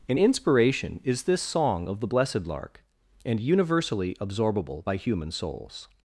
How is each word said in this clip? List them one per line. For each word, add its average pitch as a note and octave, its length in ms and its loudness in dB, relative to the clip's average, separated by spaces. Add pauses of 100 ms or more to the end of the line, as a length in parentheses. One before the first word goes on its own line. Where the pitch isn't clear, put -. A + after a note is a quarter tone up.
An B2+ 80 2
inspiration C3+ 880 4
is B2 200 -2
this F3+ 180 2
song G#2 460 0
of G2+ 140 -6
the A#2 60 -2
blessed A#2 400 0
lark, - 380 -10 (400)
and A2+ 160 0
universally D#3+ 800 0
absorbable G2+ 680 -2
by G2 140 -2
human E2 340 -2
souls. - 560 -8 (160)